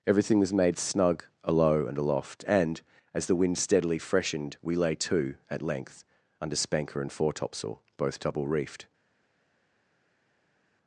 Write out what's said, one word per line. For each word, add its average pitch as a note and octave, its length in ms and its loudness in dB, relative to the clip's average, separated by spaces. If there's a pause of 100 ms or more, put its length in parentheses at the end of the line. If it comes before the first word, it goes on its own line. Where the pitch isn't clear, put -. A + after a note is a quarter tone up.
Everything G#2 320 4
was F#2+ 120 2
made F2+ 280 2
snug, F2 460 0 (180)
alow D#2+ 420 4
and C2 100 -6
aloft; D2 520 -2
and, E2+ 340 2 (320)
as E2 140 -4
the F#2+ 80 2
wind F2+ 240 2
steadily E2+ 400 2
freshened, D#2 600 -2
we E2 160 -2
lay E2+ 200 2
to, C#2+ 400 -2 (120)
at - 140 -6
length, D2 420 -6 (380)
under D#2 140 -4
spanker D2 460 -2
and C#2 100 -6
foretopsail, - 720 -4 (160)
both C#2 240 -2
double D2 260 -2
reefed. D2 400 -4 (2000)